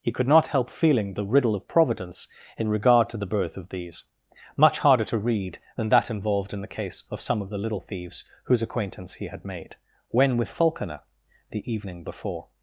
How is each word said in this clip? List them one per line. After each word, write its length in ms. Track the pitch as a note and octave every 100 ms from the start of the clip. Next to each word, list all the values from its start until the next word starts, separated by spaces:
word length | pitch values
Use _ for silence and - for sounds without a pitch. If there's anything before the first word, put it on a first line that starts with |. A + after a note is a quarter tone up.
He 100 | -
could 160 | - B2+
not 200 | D#3 -
help 240 | C#3 B2+
feeling 420 | - D#3+ B2+ G2
the 120 | F#2
riddle 280 | G2+ C3+ A#2+
of 140 | G2 -
Providence 600 | E3 D3+ G#2 F2+ - - - - -
in 120 | A2
regard 380 | G#2+ B2 A#2+ A2+
to 80 | A2
the 100 | G2
birth 280 | G#2 F2
of 140 | - E2+
these, 360 | F#2 F2 - - _ _ _ - -
much 220 | D3 -
harder 260 | D3+ B2+
to 120 | G#2+ A2+
read 420 | A2 A2 F#2 - _
than 140 | - A2
that 200 | A#2+ -
involved 440 | G#2+ G#2+ G2+ F#2+
in 80 | G2+
the 60 | G2+
case 360 | - G2 - -
of 100 | G#2
some 200 | - A2
of 80 | F#2+
the 80 | G2+
little 240 | G#2+ G#2+
thieves 420 | - F#2+ F2 - - _
whose 180 | - A#2+
acquaintance 520 | A2 B2 G2 - F#2
he 120 | - F#2
had 180 | F2
made, 300 | G2 F2+ D#2+ - _ _ _
when 280 | A#2 C3+ A#2+
with 120 | A2+
Falconer, 520 | - E3 - F2+ D2+ _ _ _ _ _
the 180 | G#2+ -
evening 320 | A2 G2+ F2
before. 440 | E2 - G#2+ E2+ - _